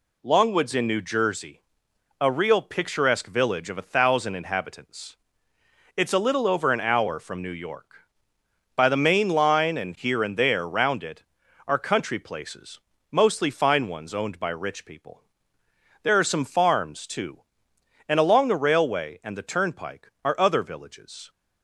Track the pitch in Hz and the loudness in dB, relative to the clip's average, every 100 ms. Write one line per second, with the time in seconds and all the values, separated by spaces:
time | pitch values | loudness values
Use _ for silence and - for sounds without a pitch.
0 | _ _ 120 165 226 185 139 127 117 110 | _ _ 2 4 4 2 0 0 0 -2
1 | 90 110 110 95 80 71 _ _ _ _ | -2 0 0 -2 -14 -20 _ _ _ _
2 | _ _ 139 131 214 208 - - 175 - | _ _ 0 0 2 2 2 -6 -6 0
3 | 139 117 - 107 127 90 87 92 - 135 | 0 0 -2 0 0 -2 -6 -12 -4 2
4 | 127 131 113 95 87 95 - - 71 - | 2 2 -2 -8 -4 -4 -6 -16 -20 -18
5 | - - _ _ _ _ _ _ _ - | -18 -20 _ _ _ _ _ _ _ -6
6 | 175 190 226 277 220 143 147 120 110 120 | 0 0 2 0 0 0 0 0 2 2
7 | 104 80 - 90 90 87 85 71 _ - | 0 -4 -10 -8 -8 -8 -10 -14 _ -20
8 | _ _ _ _ _ _ _ - 131 139 | _ _ _ _ _ _ _ 2 4 4
9 | 151 190 208 156 151 156 160 156 92 87 | 4 4 2 4 4 4 0 -2 -8 -6
10 | 123 123 104 98 131 101 85 98 131 123 | -2 0 0 0 0 0 -2 0 0 0
11 | 82 76 _ _ _ _ - 139 - 214 | -8 -14 _ _ _ _ -4 -4 0 0
12 | - 110 - 80 73 - - - _ _ | 0 -8 -8 -12 -12 -16 -20 -20 _ _
13 | _ 160 214 - 160 - 139 147 110 80 | _ 2 2 2 -4 0 2 2 0 -8
14 | 80 101 107 87 87 85 98 - - 76 | -8 -6 -6 -6 -6 -4 -8 -8 -18 -20
15 | - - _ _ _ _ _ _ _ _ | -20 -20 _ _ _ _ _ _ _ _
16 | - 202 170 170 135 175 180 131 80 73 | 2 2 2 -2 -2 2 4 2 -2 -12
17 | - - 87 - _ _ _ _ _ _ | -10 -8 -8 -12 _ _ _ _ _ _
18 | - 151 160 233 269 175 143 165 151 95 | -2 2 6 4 4 0 4 4 2 -2
19 | 76 85 113 98 - 175 190 - 71 69 | -6 -10 -10 -10 -6 -4 -4 -4 -12 -14
20 | - _ 139 151 190 156 87 78 71 - | -20 _ -4 2 2 2 -2 -10 -14 -20
21 | - - - _ _ _ | -20 -20 -20 _ _ _